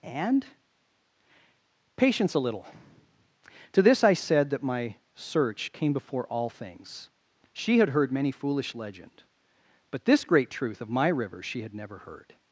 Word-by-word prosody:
"And?" 240 - -1 1.5
"Patience 240 -7 +2
a 155 - +2
little. 120 -8 -5 1.0
To 195 - +6
this 235 +5 +6
I 210 -4 +7
said 145 -4 +1
that 140 - -3
my 120 -5 -4 0.2
Search - - -3
came 150 -2 -1
before 135 -2 -5
all 120 0 -4
things. 115 - -16 0.4
She 235 +2 +1
had 220 - +5
heard 140 -1 +1
many 135 +1 -1
foolish 140 0 -4
legend, 105 -7 -14 0.7
but - - -9
this 285 +4 +5
great 145 -7 +3
truth 115 -7 -6
of 120 - -10
my 130 +7 +1
River 115 - -3
she 125 - -7
had 110 -1 -13
never 105 -1 -13
heard. - - -19
135 Hz, 155 wpm, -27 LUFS, 120-175 Hz, 1.5 s, I